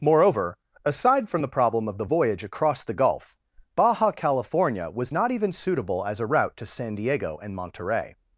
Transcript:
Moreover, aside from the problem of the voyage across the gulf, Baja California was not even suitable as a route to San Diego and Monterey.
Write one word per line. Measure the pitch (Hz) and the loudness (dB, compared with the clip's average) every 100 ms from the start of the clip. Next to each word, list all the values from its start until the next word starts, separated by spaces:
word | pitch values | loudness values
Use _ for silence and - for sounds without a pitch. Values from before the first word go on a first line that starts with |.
Moreover, | 147 156 190 123 87 - _ _ | 6 6 6 4 -4 -6 _ _
aside | 147 143 - 269 220 | -4 2 2 2 0
from | 170 | -4
the | 139 | -2
problem | 139 120 113 110 | 2 2 2 -2
of | 98 | -4
the | |
voyage | - 165 127 98 | -2 2 2 0
across | 104 - 156 139 | -8 -2 -2 -2
the | - | -8
gulf, | 92 127 71 - _ _ - _ | 0 2 0 -10 _ _ -20 _
Baja | - 220 208 214 | 2 2 4 0
California | - 156 135 113 165 170 101 82 | 2 0 0 0 0 0 0 -6
was | 101 127 | -6 -4
not | 160 240 | -2 -2
even | 247 202 | 0 -4
suitable | 165 190 165 92 90 | -2 -2 -2 -2 -4
as | 101 107 | -2 -4
a | 113 | 0
route | 147 98 - | 0 0 -4
to | 110 | -12
San | - 117 104 | -8 -6 -4
Diego | 113 143 92 78 | -4 -2 -4 -8
and | 104 | -10
Monterey. | 95 87 - 90 110 58 _ _ | -10 -10 -8 -4 -4 -4 _ _